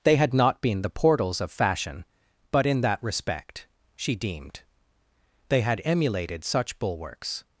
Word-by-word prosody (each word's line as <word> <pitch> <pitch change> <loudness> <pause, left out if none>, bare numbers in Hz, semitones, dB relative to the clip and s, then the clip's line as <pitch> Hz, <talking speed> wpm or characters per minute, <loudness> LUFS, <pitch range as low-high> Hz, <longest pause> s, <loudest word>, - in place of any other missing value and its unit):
They 155 - +8
had 150 -3 +3
not 130 -2 +4
been 110 -8 0
the 105 - -2
portals 150 - +3
of - - -4
fashion, - - -1 0.5
but 140 -2 +4
in 140 -3 +2
that 105 -6 +1
respect, - - -5 0.3
she - - -2
deemed, 85 -10 -8 0.9
they 135 -2 +4
had 115 0 0
emulated 100 - -1
such 125 -2 -1
bulwarks. 85 -8 -6
120 Hz, 150 wpm, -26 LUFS, 95-140 Hz, 0.9 s, They